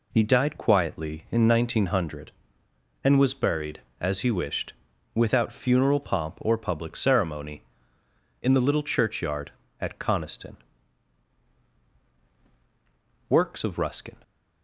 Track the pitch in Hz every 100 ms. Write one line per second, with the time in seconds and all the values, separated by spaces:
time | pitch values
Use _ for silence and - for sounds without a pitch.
0 | _ 110 107 127 147 - - 98 82 -
1 | 78 78 - 117 113 117 120 113 92 98
2 | 82 73 78 _ _ _ _ _ _ _
3 | 139 139 139 - 101 82 76 - _ _
4 | 92 95 123 98 73 - - - _ _
5 | _ 110 117 127 113 - - 127 135 143
6 | - 90 80 - 107 113 - 80 80 -
7 | 139 127 85 76 73 76 _ _ _ _
8 | _ _ _ _ 123 135 123 147 147 -
9 | 110 - 80 73 73 _ _ _ 90 -
10 | - 98 80 - - 90 _ _ _ _
11 | _ _ _ _ _ _ _ _ _ _
12 | _ _ _ _ _ _ _ _ _ _
13 | _ _ _ 147 175 - 107 87 78 -
14 | - - _ _ _ _